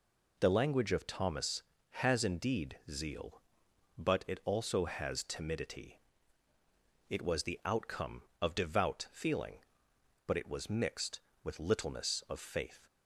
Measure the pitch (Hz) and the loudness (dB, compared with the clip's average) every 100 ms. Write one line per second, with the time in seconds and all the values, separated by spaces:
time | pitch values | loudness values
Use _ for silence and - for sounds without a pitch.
0 | _ _ _ _ 98 101 147 135 107 85 | _ _ _ _ 6 6 4 2 2 0
1 | - - 95 71 - - _ _ _ - | 0 0 0 0 -2 -4 _ _ _ 0
2 | 131 123 107 87 123 120 69 - - 73 | 2 4 2 2 0 0 -2 -8 -10 -6
3 | 78 65 - - _ _ _ _ _ - | -4 -6 -10 -14 _ _ _ _ _ -2
4 | 87 92 - 92 - 104 - 104 85 - | 2 2 2 -4 0 0 2 0 0 -2
5 | 71 65 - - 80 78 - - - - | -2 -4 -6 -6 -2 -2 -4 -8 -14 -18
6 | _ _ _ _ _ _ _ _ _ _ | _ _ _ _ _ _ _ _ _ _
7 | _ - 82 80 - 85 - 110 - - | _ -2 0 0 -2 -4 0 0 -2 -4
8 | 65 60 - _ 87 92 85 95 85 - | -4 -6 -16 _ 0 0 2 4 2 0
9 | - - 165 120 52 50 _ _ _ _ | -12 -4 -2 0 -4 -12 _ _ _ _
10 | _ _ - 87 - 71 - 107 104 - | _ _ -2 -2 -2 -6 -2 0 0 -2
11 | - - _ _ - - 80 107 78 62 | -6 -8 _ _ -8 -4 2 2 2 -4
12 | - - - 69 - - 65 - - _ | -2 -4 -4 -8 -4 -4 -4 -10 -20 _